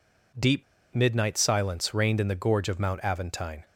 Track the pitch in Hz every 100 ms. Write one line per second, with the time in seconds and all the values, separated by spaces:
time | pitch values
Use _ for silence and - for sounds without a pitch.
0 | _ _ _ 123 127 139 _ _ _ 120
1 | 123 113 107 - - 104 98 82 - 107
2 | 107 107 101 92 117 104 98 92 98 92
3 | 101 90 87 - 85 78 -